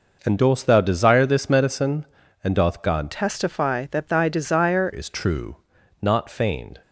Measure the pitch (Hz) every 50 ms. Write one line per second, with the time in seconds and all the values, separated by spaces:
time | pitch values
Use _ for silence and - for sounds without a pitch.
0 | _ _ _ _ - 110 104 101 131 131 135 - - - 117 107 92 95 92 85
1 | 113 113 117 127 135 131 139 135 - - 139 135 135 131 - - 139 139 143 151
2 | 151 _ _ _ _ _ _ _ - 95 95 98 87 85 - - - 95 82 78
3 | 76 69 - - 208 202 - - - 180 - - 151 139 127 123 135 143 - 151
4 | 156 _ 170 160 165 160 151 165 143 - 165 160 170 170 180 185 190 180 - -
5 | 78 - - - - 95 80 69 58 52 64 _ _ _ _ _ _ _ _ _
6 | - 104 107 117 - - - - 120 104 80 64 58 50 50 - _ _